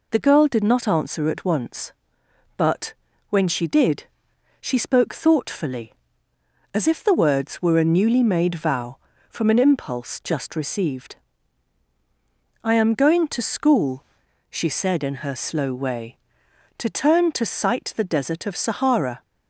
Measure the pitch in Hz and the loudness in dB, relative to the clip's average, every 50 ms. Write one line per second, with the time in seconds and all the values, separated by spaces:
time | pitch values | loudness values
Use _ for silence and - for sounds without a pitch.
0 | _ _ - 214 - 277 285 294 302 285 - 220 202 208 240 247 - 220 180 156 | _ _ -4 2 4 6 6 6 6 4 2 0 2 2 2 2 2 0 0 0
1 | - - - - 151 156 160 - - 185 165 139 120 - - - - - _ _ | 0 -2 -6 -2 -2 -2 -2 -2 -2 0 0 0 -2 -6 -10 -14 -14 -14 _ _
2 | _ _ _ _ _ _ _ _ _ _ _ - 170 156 - - - - - _ | _ _ _ _ _ _ _ _ _ _ _ 0 0 0 0 -2 -8 -14 -14 _
3 | _ _ _ _ _ _ - 196 190 175 - - 175 156 - 302 277 180 151 - | _ _ _ _ _ _ 0 0 0 0 -2 -2 -4 0 2 2 2 2 0 -2
4 | - _ _ _ _ _ _ _ _ _ _ _ - - - 240 - - 262 247 | -8 _ _ _ _ _ _ _ _ _ _ _ -6 -2 -2 -2 0 2 2 2
5 | 247 240 - - - 320 320 269 - - - - - 139 127 123 113 - _ _ | 2 2 -4 0 2 4 4 4 0 -6 -10 -6 -6 -6 -6 -6 -10 -12 _ _
6 | _ _ _ _ _ _ _ _ _ _ _ _ _ _ - 220 185 311 320 - | _ _ _ _ _ _ _ _ _ _ _ _ _ _ -6 -2 0 0 -2 0
7 | _ 427 370 247 175 151 139 139 139 - - - - 175 165 165 160 165 165 180 | _ 0 2 4 4 2 2 0 -2 -6 -8 -2 0 2 2 4 4 4 4 4
8 | 208 226 233 254 247 220 190 170 175 180 175 156 - 165 139 123 120 120 123 _ | 4 2 2 2 2 2 2 2 0 0 -2 -2 -2 -2 -2 -2 -4 -8 -14 _
9 | _ _ _ _ _ _ - - 226 214 220 233 247 285 285 - - - 127 123 | _ _ _ _ _ _ -6 -2 0 2 2 4 4 4 2 2 -2 -6 -6 -6
10 | 123 - - - _ - 165 135 - - - 160 143 - - 208 190 151 131 127 | -6 -10 -16 -14 _ -4 -4 -4 -4 -6 -6 -6 -6 -4 -4 -2 -2 -2 -4 -6
11 | - - - _ _ _ _ _ _ _ _ _ _ _ _ _ _ _ _ _ | -12 -18 -20 _ _ _ _ _ _ _ _ _ _ _ _ _ _ _ _ _
12 | _ _ _ _ _ _ _ _ _ _ _ _ - 226 226 226 220 220 220 - | _ _ _ _ _ _ _ _ _ _ _ _ -2 0 2 2 2 2 2 4
13 | 269 294 339 349 339 294 - - - - - - - 302 302 226 151 135 131 135 | 4 4 4 4 2 0 -2 -6 -6 -6 -8 0 2 4 4 4 2 -2 -4 -6
14 | _ _ _ _ _ _ _ _ _ _ - - - 156 - - - 190 185 156 | _ _ _ _ _ _ _ _ _ _ -8 -4 -4 -2 -2 -2 -2 0 0 0
15 | 147 139 139 127 - 143 131 - - - - 156 139 135 131 123 135 131 123 117 | -2 -4 -6 -4 -6 -8 -6 -6 -8 -4 -2 -2 -2 -2 -2 -4 -4 -4 -4 -4
16 | 113 113 _ _ _ _ _ _ _ _ _ _ _ _ _ - - 226 - - | -8 -12 _ _ _ _ _ _ _ _ _ _ _ _ _ -8 -8 -6 -6 0
17 | - 294 320 349 349 339 - - 233 - - - - 190 226 - _ - - - | 2 2 4 4 2 0 0 -2 -6 -4 -4 -4 -2 -2 -2 -2 _ -8 -6 -6
18 | 208 180 170 147 131 - 165 165 - 208 185 - - - 202 - 269 262 254 202 | -4 -2 -2 -2 -2 -4 -6 -6 -6 -8 -8 -6 -6 -6 -4 -2 0 0 2 0
19 | 147 127 120 - _ _ _ _ _ | 0 -2 -6 -8 _ _ _ _ _